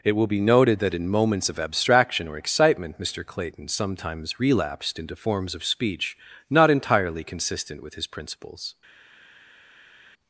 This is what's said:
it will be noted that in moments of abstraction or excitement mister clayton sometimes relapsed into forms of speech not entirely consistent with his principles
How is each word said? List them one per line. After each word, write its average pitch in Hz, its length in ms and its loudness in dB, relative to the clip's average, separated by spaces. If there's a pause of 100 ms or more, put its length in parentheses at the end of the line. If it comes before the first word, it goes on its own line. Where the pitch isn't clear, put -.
it 104 100 2
will 107 140 2
be 101 140 -2
noted 117 380 6
that 95 160 0
in 87 120 -4
moments 104 400 2
of 82 120 -6
abstraction 90 680 2
or 76 100 -10
excitement 90 640 0
mister 85 240 -8
clayton - 440 -8
sometimes 85 760 -6
relapsed 98 580 0
into 80 160 -10
forms 95 400 -4
of 82 80 -12
speech - 540 -4 (320)
not 156 220 6
entirely 98 520 2
consistent 82 600 -8
with 76 140 -14
his 80 100 -8
principles - 680 -14 (1500)